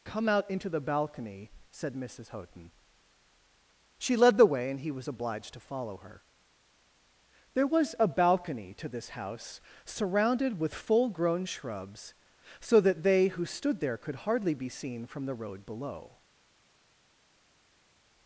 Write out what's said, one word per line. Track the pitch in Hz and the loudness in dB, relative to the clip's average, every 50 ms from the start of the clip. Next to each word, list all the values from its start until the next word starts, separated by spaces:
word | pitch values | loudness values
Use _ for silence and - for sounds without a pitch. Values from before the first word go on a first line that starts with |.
| _ | _
"Come | - - 214 226 | -8 -4 -2 2
out | 220 208 202 202 - | 4 4 2 2 0
into | 190 190 - 190 | -4 -4 -2 -2
the | 160 151 | -2 -2
balcony," | 135 156 143 147 151 151 - - 120 107 98 98 104 - - - - - | 0 2 2 2 2 0 -4 -10 -10 -8 -10 -10 -14 -14 -18 -20 -20 -20
said | - - - 143 120 | -10 -6 -6 -4 -4
Missus | 131 127 117 - - 113 - | -4 -8 -8 -10 -14 -14 -12
Houghton. | - 107 90 - - 90 82 85 _ _ _ _ _ _ _ _ _ _ _ _ _ _ _ _ _ _ _ _ _ _ _ _ _ | -12 -12 -12 -12 -16 -18 -18 -20 _ _ _ _ _ _ _ _ _ _ _ _ _ _ _ _ _ _ _ _ _ _ _ _ _
She | _ - - 254 | _ -2 0 6
led | 220 240 247 214 | 8 8 8 10
the | 208 233 | 10 8
way | 180 147 127 123 135 | 8 8 0 0 -2
and | 135 139 | -4 -4
he | 135 160 | -4 -6
was | 139 131 123 | -6 -4 -6
obliged | 147 131 104 120 117 107 110 - - - | -8 -6 -4 -4 -4 -4 -4 -8 -10 -14
to | 123 | -16
follow | - - 143 131 123 110 98 | -12 -8 -6 -6 -6 -6 -8
her. | 90 87 95 104 - _ _ _ _ _ _ _ _ _ _ _ _ _ _ _ _ _ _ _ _ _ _ _ _ _ _ _ | -10 -14 -18 -18 -20 _ _ _ _ _ _ _ _ _ _ _ _ _ _ _ _ _ _ _ _ _ _ _ _ _ _ _
There | 254 277 | 0 2
was | 262 320 330 302 - - - | 4 4 2 2 2 2 2
a | 226 | 2
balcony | 180 131 - 175 175 185 185 190 - 139 113 101 90 98 | 2 4 4 6 6 6 4 2 -6 -8 -8 -8 -10 -12
to | - - 139 | -10 -10 -8
this | 113 120 - - | -8 -8 -8 -8
house | - 127 104 95 113 117 - - - - - - - - - | -10 -8 -6 -6 -8 -8 -12 -14 -14 -16 -18 -20 -20 -18 -12
surrounded | - - - 220 185 180 208 214 233 254 233 269 262 226 165 | -10 -6 -4 -2 0 2 2 2 2 2 2 0 -2 0 -2
with | 156 156 - | -4 -4 -4
full | - - - 220 233 254 254 | -8 0 2 4 4 4 2
grown | 185 160 170 170 170 180 185 | 0 0 0 2 2 0 -2
shrubs, | 185 - - - 127 107 98 95 98 104 - - - - _ _ _ _ _ _ - - - | -6 -8 -8 -8 -8 -6 -6 -8 -10 -12 -16 -16 -18 -18 _ _ _ _ _ _ -20 -20 -14
so | - - 233 214 | 0 6 6 6
that | 175 190 180 160 156 | 6 6 2 2 2
they | 190 190 185 185 | 4 6 6 4
who | 190 185 175 175 | 2 2 -2 -4
stood | - - - - 285 269 175 | -4 -4 -2 0 -2 0 0
there | 156 135 117 | -2 -2 -2
could | - - - 131 | -4 -6 -8 -8
hardly | 127 - 208 226 247 208 175 156 | -6 -2 -2 -2 0 0 -2 -2
be | 123 131 127 | -2 -6 -8
seen | - - - 135 120 117 117 | -8 -8 -8 -8 -8 -8 -10
from | - - 147 135 | -10 -8 -8 -6
the | 135 131 | -6 -6
road | 113 113 104 98 98 107 | -6 -6 -8 -8 -10 -10
below. | - 107 113 139 135 101 78 - - - _ _ _ _ _ _ _ _ _ _ _ _ _ _ _ _ _ _ _ _ _ _ _ _ _ _ _ _ _ _ _ _ _ _ _ _ _ _ _ _ _ _ | -10 -8 -8 -6 -8 -8 -10 -12 -16 -20 _ _ _ _ _ _ _ _ _ _ _ _ _ _ _ _ _ _ _ _ _ _ _ _ _ _ _ _ _ _ _ _ _ _ _ _ _ _ _ _ _ _